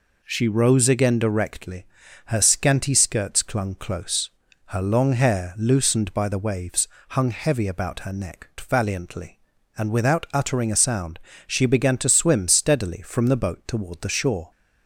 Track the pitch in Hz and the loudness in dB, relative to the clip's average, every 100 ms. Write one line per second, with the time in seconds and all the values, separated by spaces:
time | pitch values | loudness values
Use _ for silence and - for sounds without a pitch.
0 | _ _ - - 117 107 120 131 123 127 | _ _ -10 -2 0 2 4 4 4 4
1 | 127 120 113 107 98 - - 92 - _ | 2 2 0 0 -2 -8 -14 -14 -16 _
2 | - - - 113 - - 147 139 - 131 | -20 -20 -6 2 2 4 4 2 2 2
3 | - 113 98 - - 107 95 95 - 90 | 2 0 0 -2 -2 -4 -4 -8 -6 -6
4 | - - - _ _ _ - 92 98 113 | -4 -4 -6 _ _ _ -8 -4 0 2
5 | 139 123 131 98 87 98 113 135 - 113 | 2 4 2 2 -4 -4 2 2 2 0
6 | 104 - 101 98 107 95 90 - - - | 0 -2 -2 -2 -4 -6 -4 -4 -4 -8
7 | _ - 127 110 160 131 98 90 90 - | _ -2 -2 -2 -2 -2 -2 -4 -6 -8
8 | 95 98 190 - - - - 131 107 95 | -10 -8 -8 -12 -18 -18 -2 0 0 -4
9 | 90 - 85 _ _ _ _ - 107 113 | -8 -12 -14 _ _ _ _ -6 -2 0
10 | 117 165 - 139 - 127 113 104 - 110 | 2 0 0 -4 -2 -2 -2 0 0 0
11 | 82 82 - - - - 127 127 135 127 | -6 -12 -20 -20 -8 0 2 4 2 2
12 | 117 - 170 127 90 - - 143 95 90 | 2 2 4 2 2 2 2 0 0 -8
13 | - - 120 131 98 85 - 117 92 85 | -6 0 2 2 -2 -6 -6 -6 -6 -8
14 | 98 - 143 98 85 _ _ _ | -4 -2 -2 -2 -8 _ _ _